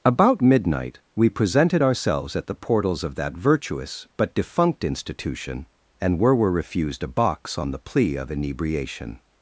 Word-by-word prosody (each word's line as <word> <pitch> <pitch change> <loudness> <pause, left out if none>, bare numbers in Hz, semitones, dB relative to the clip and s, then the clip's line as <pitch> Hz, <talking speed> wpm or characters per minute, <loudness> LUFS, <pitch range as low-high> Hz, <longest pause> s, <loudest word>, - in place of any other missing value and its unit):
About 180 - +5
midnight 80 - +3 0.2
we 115 +1 +5
presented 145 - +3
ourselves 110 - +1
at - - -6
the - - -6
portals 100 -7 -1
of 75 -5 -6
that - - -4
virtuous 155 - -1
but - - -1
defunct 170 -2 0
institution, 65 -1 -6 0.3
and 90 0 0
were 130 +3 +6
were 105 -5 +2
refused 80 -4 -3
a - - -3
box - - -1
on 70 0 -4
the 65 - -8
plea 70 - 0
of 65 +2 -7
inebriation. 75 0 -5
90 Hz, 160 wpm, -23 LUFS, -, 0.3 s, were